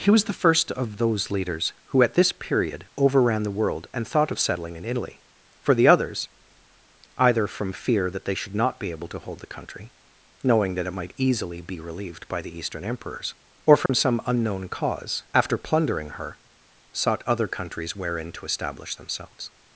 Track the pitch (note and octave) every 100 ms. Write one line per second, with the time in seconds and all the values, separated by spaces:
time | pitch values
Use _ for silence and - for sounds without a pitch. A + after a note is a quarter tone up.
0 | G3 G#3+ G#3 F#3 E3+ D#3+ - - A#2+ G#2
1 | A#2 G#2+ - G2+ F2+ E2 - - _ C3
2 | A#2+ - F#3 - - B2 E2+ D2 - -
3 | C#3 C3+ A#2+ A2 G#2 G2 G#2 D#2+ - A2+
4 | A2+ D#3 D3+ A#2+ - F2 E2+ E2+ G#2 B2
5 | E2+ - _ _ _ _ - A#2+ B2+ D#3+
6 | D#2 - - _ _ _ _ _ _ _
7 | - - B2+ A2+ G#2 - G2 - - A2
8 | F#2 F2+ - F#2+ G2+ G2+ B2 - G2 D#2+
9 | E2+ F#2 - E2+ - - - - A2 _
10 | _ _ _ _ C3 A2+ G2 F2+ F2 F#2
11 | F2+ - C3 A#2 F2+ F2 E2+ F2 E2 E2+
12 | G2 E2 - F2+ F2 E2+ - D#2+ F#2+ B2
13 | - C2 - - _ _ - D3 - B2+
14 | C3+ A#2 - B2 A2+ G2 F#2 - C#3+ D#2+
15 | - - - B2+ - A#2+ - D#3+ D3+ E2+
16 | D2+ D#2+ D2+ - _ _ _ _ _ -
17 | B2 A2 - A#2 G#2+ - F2 - E2 G2+
18 | F2 E2+ E2 - D#2 - D#2 C#2+ E2 -
19 | - - F2 - - _ _